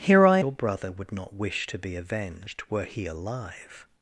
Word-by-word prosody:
"Here 195 -1 +10
I 190 0 +9
your 135 - 0
brother 100 -8 -3
would 95 +1 -12
not 95 -2 -8
wish 100 -3 -3
to - - -6
be 95 -2 -8
avenged 90 0 -7
were - - -1
he - - -7
alive." 100 +6 -9
100 Hz, 195 wpm, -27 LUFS, 95-115 Hz, -, Here